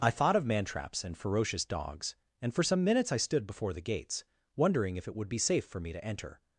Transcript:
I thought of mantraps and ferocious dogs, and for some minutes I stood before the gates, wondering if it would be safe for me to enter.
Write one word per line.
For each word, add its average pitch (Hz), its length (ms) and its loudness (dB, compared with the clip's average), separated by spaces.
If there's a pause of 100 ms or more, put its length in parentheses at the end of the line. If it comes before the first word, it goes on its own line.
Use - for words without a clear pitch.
I 117 60 6
thought 156 260 4
of 180 100 4
mantraps 101 580 -2
and 85 120 -6
ferocious 101 480 0
dogs, 76 520 -6 (260)
and 120 140 -2
for 175 80 2
some 185 200 2
minutes 240 280 4
I 131 60 2
stood 120 280 0
before 101 260 -4
the 85 140 -8
gates, - 380 -4 (320)
wondering 120 420 2
if 90 100 -6
it 101 80 -8
would 107 140 -4
be 117 80 -2
safe 160 260 2
for - 160 -8
me 85 140 -6
to 85 100 -8
enter. 101 380 -8 (200)